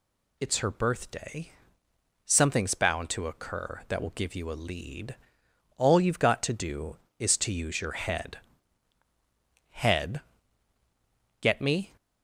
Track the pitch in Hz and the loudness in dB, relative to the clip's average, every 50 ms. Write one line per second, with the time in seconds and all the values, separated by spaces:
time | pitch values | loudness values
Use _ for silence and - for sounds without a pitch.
0 | _ _ _ _ _ _ _ _ 139 - - - - 104 104 _ 113 117 123 - | _ _ _ _ _ _ _ _ -4 -2 -2 0 0 -2 -2 _ 0 0 0 -2
1 | - - - - - - - 151 170 - - _ _ _ _ _ _ _ _ _ | -6 -12 -12 -12 -12 -10 -10 -12 -12 -12 -18 _ _ _ _ _ _ _ _ _
2 | _ _ _ _ _ - - - 147 143 - 127 98 92 - - 98 90 80 85 | _ _ _ _ _ 2 6 6 6 6 6 2 0 0 0 2 2 2 2 0
3 | 85 - - - 87 80 - _ - - 92 87 87 - - - - - 95 90 | -4 -6 -4 -4 -4 -6 -6 _ -10 -8 -8 -6 -6 -8 -10 -12 -6 -4 -4 -4
4 | - 85 - - 95 85 - 92 82 80 78 76 82 87 90 87 78 71 67 - | -4 -6 -4 -4 -4 -4 -4 -6 -6 -6 -6 -6 -6 -8 -8 -8 -10 -10 -10 -10
5 | 107 - - - _ _ _ _ _ _ _ _ _ _ _ - 127 135 160 180 | -10 -12 -14 -16 _ _ _ _ _ _ _ _ _ _ _ 2 6 6 6 8
6 | 180 180 170 - - 117 117 - - - 120 107 - 82 71 73 76 87 - - | 6 2 2 4 4 4 4 4 0 -4 -2 -2 -4 -4 -4 -6 -6 -8 -10 -14
7 | _ _ _ _ 117 - - - - 120 98 85 80 80 78 - 87 78 - - | _ _ _ _ 2 2 2 2 2 -2 -2 -2 -4 -4 -4 -4 -6 -4 -6 -4
8 | - - 85 73 - - - - - _ _ _ _ _ _ _ _ _ _ _ | -4 -4 -4 -4 -6 -10 -14 -18 -20 _ _ _ _ _ _ _ _ _ _ _
9 | _ _ _ _ _ _ _ _ _ _ _ _ _ _ _ - - 117 92 76 | _ _ _ _ _ _ _ _ _ _ _ _ _ _ _ 0 4 4 4 4
10 | 71 82 123 147 - _ _ _ _ _ _ _ _ _ _ _ _ _ _ _ | 2 -4 -8 -10 -10 _ _ _ _ _ _ _ _ _ _ _ _ _ _ _
11 | _ _ _ _ _ _ _ _ - 110 104 - 139 139 151 185 190 - - _ | _ _ _ _ _ _ _ _ 2 2 2 4 2 0 0 0 -2 -8 -16 _
12 | _ _ _ _ | _ _ _ _